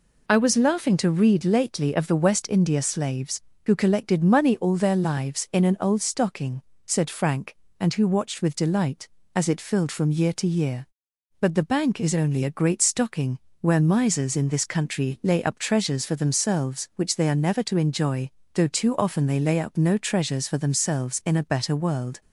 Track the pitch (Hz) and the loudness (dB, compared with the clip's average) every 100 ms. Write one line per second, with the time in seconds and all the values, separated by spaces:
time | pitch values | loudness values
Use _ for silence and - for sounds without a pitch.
0 | _ _ - 220 247 233 262 349 277 180 | _ _ 0 2 4 2 2 2 0 2
1 | 180 165 220 196 180 220 262 - 147 143 | 2 2 4 4 2 0 0 -2 -2 -2
2 | 160 165 175 208 - 196 165 147 139 170 | 0 2 2 0 0 0 2 0 -2 -4
3 | 143 131 135 - - - - 202 196 208 | -4 -4 -8 -10 -12 -8 0 2 2 2
4 | - 175 170 254 294 214 185 185 196 190 | 0 2 4 4 4 2 0 0 2 2
5 | 170 139 135 139 - 185 185 190 190 214 | 0 -2 -4 -6 -4 2 2 2 0 -2
6 | - - 220 - 135 131 - - - - | -2 -2 -2 -2 -8 -8 -12 -20 -4 -2
7 | 160 - 165 135 - - - _ 180 - | -2 -2 -2 -2 -6 -18 -20 _ -2 2
8 | 208 196 - - 165 - 160 196 156 135 | 2 0 -2 -4 -4 -2 -2 0 -2 -6
9 | - - _ 185 165 156 - 208 160 - | -16 -20 _ -2 0 -2 -2 -2 0 0
10 | 151 151 165 - 185 170 147 127 135 _ | 0 2 0 0 -2 0 -2 -4 -10 _
11 | _ _ _ _ 190 165 160 269 302 - | _ _ _ _ 0 0 0 0 0 0
12 | 165 165 151 139 135 - 160 180 - - | 0 0 0 0 -2 0 0 2 -2 0
13 | 240 - 131 127 - _ 165 165 156 208 | -4 -2 -4 -4 -10 _ 2 4 4 4
14 | 247 156 135 147 139 143 - 160 147 - | 2 0 -2 0 0 0 -2 -2 -2 -2
15 | 135 135 190 170 - - - 220 202 135 | -4 -2 0 0 0 -6 -2 0 0 -4
16 | - 147 147 139 - 180 131 135 - - | -2 -2 0 0 0 0 -2 -6 -12 -6
17 | 175 - 156 147 160 208 226 180 156 143 | -4 0 0 2 0 0 0 0 0 0
18 | 151 131 131 _ _ - 160 - 226 254 | -2 -2 -6 _ _ 0 0 2 0 0
19 | 202 - 139 139 147 165 156 - 160 208 | -2 0 0 0 0 0 -2 0 2 2
20 | - 196 151 135 - 143 143 139 - 143 | 0 -2 -2 -4 -4 -2 -2 -2 -2 -2
21 | 127 - - 160 156 135 127 147 175 139 | -4 -6 -2 -2 0 -4 -2 -2 -2 -2
22 | 123 131 _ | -6 -10 _